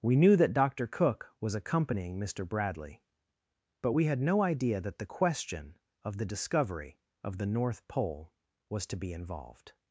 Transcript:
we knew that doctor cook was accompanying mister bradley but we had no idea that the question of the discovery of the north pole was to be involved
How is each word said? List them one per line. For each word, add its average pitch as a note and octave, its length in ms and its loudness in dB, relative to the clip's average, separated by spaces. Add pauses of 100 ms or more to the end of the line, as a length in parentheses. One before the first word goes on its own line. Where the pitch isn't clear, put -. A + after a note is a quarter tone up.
we A#2+ 120 4
knew F#3 220 10
that C#3+ 160 6
doctor C3+ 340 2
cook C3+ 400 0 (120)
was A2 140 -2
accompanying G#2 640 -2
mister G2+ 260 -6
bradley F2 600 -4 (800)
but F3 80 2
we D#3+ 160 2
had C#3+ 160 0
no F3+ 200 2
idea B2+ 380 0
that F#2 180 -6
the G#2 80 -6
question F2 760 -4 (240)
of G2+ 160 -6
the A2 60 -2
discovery F#2+ 760 -4 (240)
of F#2 160 -8
the G2+ 80 -2
north A#2 400 -2
pole D#2+ 440 -4 (380)
was G#2 180 -4
to G#2+ 100 -6
be F2+ 140 -6
involved E2 640 -12 (180)